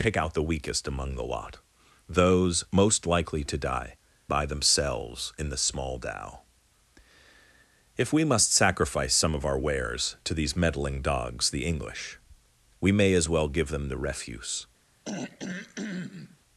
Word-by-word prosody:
Pick - - +1
out - - -1
the - - 0
weakest 80 0 -2
among 65 0 -6
the 65 - -7
lot, - - -8 0.5
those 90 +1 +4
most 100 +2 +5
likely 85 -3 0
to 70 - -5
die, 65 -1 -5 0.3
by 75 - 0
themselves 70 -4 +2
in 80 - -5
the 70 - -7
small 65 -1 -1
dhow. - - -10 1.6
If 125 - -1
we 155 +2 +4
must 125 -10 +5
sacrifice - - +4
some 85 -2 +5
of 75 -1 -5
our 70 -2 0
wares 65 - -2
to - - -1
these 80 +2 -2
meddling 70 -5 -1
dogs - - 0
the - - -4
English, 80 -7 -6 0.6
we 95 - +5
may 100 -1 +5
as 85 -3 +3
well 80 -2 +2
give 70 - -2
them 70 0 -5
the 65 -1 -6
refuse." 65 - -6
75 Hz, 145 wpm, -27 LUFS, 70-90 Hz, 1.6 s, most